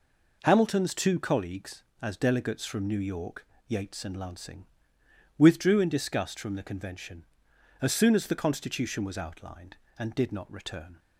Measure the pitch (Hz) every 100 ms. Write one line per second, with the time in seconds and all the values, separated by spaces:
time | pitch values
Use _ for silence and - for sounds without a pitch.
0 | _ _ _ _ - 202 220 202 185 -
1 | 190 175 - 135 87 95 - - _ _
2 | 113 92 127 123 117 107 - 110 101 104
3 | 98 90 90 - _ _ _ 107 98 -
4 | 101 92 92 90 - 85 92 _ _ _
5 | _ _ _ - 156 165 180 208 180 147
6 | - 120 90 - 110 98 - 98 95 92
7 | - 87 - _ _ _ _ _ 131 -
8 | 233 214 - 160 156 143 120 - 120 -
9 | 98 95 82 - 82 82 90 - _ -
10 | 110 113 123 101 - 92 - 90 82 87
11 | _